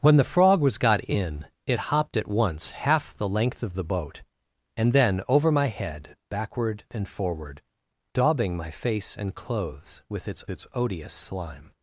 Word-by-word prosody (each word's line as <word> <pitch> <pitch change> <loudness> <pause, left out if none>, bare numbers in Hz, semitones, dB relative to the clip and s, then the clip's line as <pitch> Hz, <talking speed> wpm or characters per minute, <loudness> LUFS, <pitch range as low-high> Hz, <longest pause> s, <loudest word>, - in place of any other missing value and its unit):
When 150 +1 +9
the 140 - +8
frog 185 +4 +6
was 140 -2 +3
got 110 -4 +4
in, 80 -6 -2 0.2
it - - +2
hopped 150 -4 0
at 110 - -1
once 100 -7 +1
half 150 +1 +1
the 105 - -2
length 110 +5 0
of 105 -7 -5
the 95 - -2
boat, 85 -3 -5 0.5
and 115 +2 +2
then 115 -9 +5
over 145 +5 +5
my 145 -1 +4
head, 75 - -7 0.2
backward 110 +1 -3
and 105 -4 -5
forward, 80 -7 -5 0.5
daubing 125 - +2
my 80 -1 -7
face 105 +3 -2
and 100 -2 -5
clothes 95 - -5
with - - -7
its - - -4
its - - -7
odious 115 -10 -2
slime. 90 -4 -3
105 Hz, 175 wpm, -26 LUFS, 90-125 Hz, 0.5 s, When